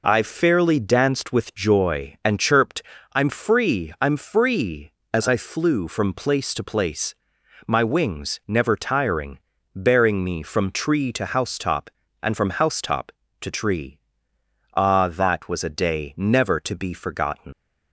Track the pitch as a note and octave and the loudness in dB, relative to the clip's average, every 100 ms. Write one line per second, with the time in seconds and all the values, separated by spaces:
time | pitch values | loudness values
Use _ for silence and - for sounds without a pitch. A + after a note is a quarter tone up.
0 | G2 A2 A2 - E3+ F3 E3+ D3+ G2+ B2 | 4 2 0 0 2 4 4 2 2 4
1 | C3+ C3 - B2 - - G2+ G2+ F#2 D2 | 4 0 0 -2 -2 -4 4 4 4 -2
2 | C#2+ - A2 G#2 - C#3+ - - - - | -6 -2 0 0 4 4 4 -4 -16 -20
3 | _ C3+ C#3+ - - A#3 A3 G#2 D#2 - | _ 0 0 -2 0 2 4 0 -4 -2
4 | C#3 D3 - G#3+ B3 A3+ G2+ D2+ D2 _ | 0 0 0 2 2 2 -2 -6 -14 _
5 | _ A2+ A#2 B2 - - E3+ B2 E2+ - | _ -2 0 -2 -2 -2 0 0 -2 -2
6 | G2+ F2+ - C#3+ - - - A2 F2+ D2+ | -2 -2 -2 -2 -2 -8 -4 -2 -2 -4
7 | - - _ _ _ - - A2+ A2+ D#3+ | -10 -12 _ _ _ -16 -2 0 2 0
8 | C#3 D2+ C#2+ - - A2 A#2 G#2+ - C3+ | -2 -4 -10 -12 -2 0 2 -2 -2 -2
9 | B2+ D#2+ C#2+ C#2+ _ _ _ F#2 F#2+ B2 | 0 -2 -6 -16 _ _ _ -2 2 4
10 | A2+ G2+ F#2 E2+ D2+ A2 G2 - - D3+ | 4 2 -2 -4 -4 -2 -2 -4 -2 -2
11 | C3 - F#2+ C3 B2 - F#2 D2+ - _ | -2 -6 -4 -4 -4 -4 -2 -4 -4 _
12 | _ _ - G#2+ G2 - D#3+ - - C#2 | _ _ -4 -2 -2 0 0 0 -4 -4
13 | - _ _ _ F#2+ - A2 F2 C2+ _ | -4 _ _ _ -10 -4 -2 -2 -6 _
14 | _ _ _ _ _ _ _ - G2 F#2+ | _ _ _ _ _ _ _ 0 4 4
15 | F#2 E2 F#2+ F2 - F2 E2 D2+ F2 D#2+ | 2 2 0 0 -4 -6 -6 -2 -2 -2
16 | C#2+ D2+ G2+ B2+ B2 D#2+ - F2+ F#2 E2+ | -6 -4 2 2 2 -2 -2 -6 -6 -6
17 | F2+ D2+ D2 D2 - - _ _ _ | -8 -4 -4 -4 -14 -20 _ _ _